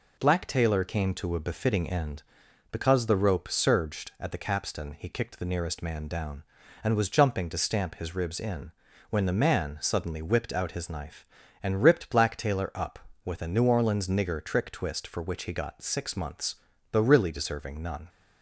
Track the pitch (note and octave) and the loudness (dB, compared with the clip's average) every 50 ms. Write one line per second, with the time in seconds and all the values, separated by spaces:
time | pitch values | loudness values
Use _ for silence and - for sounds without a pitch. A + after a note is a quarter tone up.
0 | _ _ _ _ - C#3 E3 F#3 - - - C3+ A#2+ A2 G#2 F#2+ F#2 - - G#2+ | _ _ _ _ 4 4 4 4 0 -2 2 4 4 6 4 2 0 0 0 0
1 | G2 F#2+ F2+ - - F2 E2+ E2 D#2 E2+ E2 - - C3 A2 F#2 E2 - F#2 F2 | 0 0 0 -2 -2 -2 -2 -2 -2 -4 -6 0 0 0 2 2 0 0 -2 -2
2 | D#2+ D2+ C#2+ - _ _ _ _ _ _ _ _ _ _ - - - C3+ C3+ B2+ | -2 -4 -6 -10 _ _ _ _ _ _ _ _ _ _ -8 0 4 4 4 4
3 | A#2 A2 G#2+ F#2+ G2+ G2+ F#2+ F2 - - - - - C#3 B2 F#2+ E2 D2+ - - | 4 2 2 4 6 4 4 2 0 -4 -4 0 2 4 4 4 2 -2 -8 -12
4 | - - _ _ - E2 - - - - G2+ G2 - - - - D2+ D2 C#2+ - | -14 -14 _ _ -8 -8 -8 -8 -4 -4 -4 -4 -4 -8 -10 -8 -10 -10 -10 -10
5 | - F2 - - A#2+ - - - F2+ F2+ F2+ F2 E2+ E2 - - - E2+ D#2+ D2+ | -12 -10 -6 -6 -6 -6 -6 -6 -4 -2 -2 -2 -2 -4 -4 -6 -6 -6 -4 -6
6 | D#2 D#2 E2 E2 D#2 D2 C#2+ D2 - _ _ _ - - - - - A2 A2+ G#2 | -6 -4 -4 -4 -4 -6 -8 -10 -14 _ _ _ -20 -20 -20 -4 0 0 2 2
7 | G#2 - - - - B2+ - G2 F2+ D#2+ - E2 - - - G#2 F#2+ E2 - - | 0 2 6 6 6 6 4 -2 -4 -4 -4 -4 -4 -2 0 -2 -2 -2 -6 -8
8 | E2 D#2+ F2 F#2 F2+ E2 - - - A2 F#2 D2 - D#2+ _ _ _ _ _ - | -10 -6 -4 -4 -4 -4 -4 -6 -6 -4 -6 -6 -8 -12 _ _ _ _ _ -20
9 | - _ - G#2 G2 F#2 F2+ G2+ C3+ E3 D3+ G2 D#2 C#2+ D2 D#2 - - - G2 | -10 _ 0 0 2 2 2 2 4 4 2 2 0 -4 -6 -6 -4 -2 -2 -2
10 | E2 E2+ D#2 D#2 D#2+ E2 A2 A#2 - - - F#2+ F#2 E2+ - F2 E2 - E2 D2 | -2 -2 -6 -6 -2 0 0 0 0 -2 -4 -4 -4 -4 -6 -8 -8 -6 -8 -8
11 | C#2+ C#2+ - - - _ _ - - - _ _ - G2 F#2+ F#2+ A2 D#3+ E3 - | -8 -10 -14 -20 -20 _ _ -20 -20 -20 _ _ -4 -2 0 6 6 6 6 6
12 | - _ - A#2 A2+ A2+ - - - A2 G2+ F#2+ F#2+ - _ F#2+ F2 - _ - | -2 _ 4 4 4 4 2 -4 -2 -2 0 0 -2 -4 _ -6 -6 -6 _ -16
13 | - - - _ _ F#2+ E2+ - E2+ E2 F2+ A2+ B2 B2 A#2+ A#2+ A#2 A2 G#2 G#2 | -20 -20 -20 _ _ -6 -6 -4 -4 -2 2 2 4 4 4 4 4 2 2 0
14 | F#2+ F#2 F#2+ G2+ G2 F2 E2 D2+ - - - B2 - - - - - D2 - - | 0 2 2 2 2 0 -2 -4 -6 0 0 0 0 -2 -10 -6 -6 -6 -6 -6
15 | - - - F2 E2 F2+ F2 - - - E2+ - D2+ C#2+ - - - - - C#3+ | -10 -8 -8 -6 -4 -4 -6 -6 -6 -6 -4 -4 -6 -6 -10 -12 -8 -6 -6 -4
16 | C3+ - - F#2+ E2 C#2+ - - - - - _ _ _ _ _ _ _ - A2 | -4 -6 -6 -4 -6 -6 -6 -6 -8 -8 -8 _ _ _ _ _ _ _ 0 2
17 | A2 A#2+ D3 C3 G2 E2+ D2+ C#2+ - - D2+ D2 - C2+ C#2+ D#2 D#2+ - A#1 - | 6 8 6 6 6 2 -4 -4 -6 -6 -6 -6 -6 -8 -8 -6 -6 -6 -6 -8
18 | E2 E2 _ _ _ _ _ _ | -10 -16 _ _ _ _ _ _